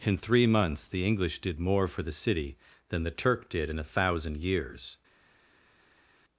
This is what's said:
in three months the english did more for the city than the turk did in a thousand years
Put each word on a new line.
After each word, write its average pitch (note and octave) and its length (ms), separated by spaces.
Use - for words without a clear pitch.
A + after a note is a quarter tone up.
in G2+ 140
three A#2+ 320
months F#2+ 400
the F#2 180
english G2 340
did E2 200
more F#2+ 260
for F2 180
the D#2 80
city D#2 460
than E2+ 160
the E2 80
turk - 380
did D#2 200
in D#2 80
a D2+ 60
thousand E2 540
years F2 600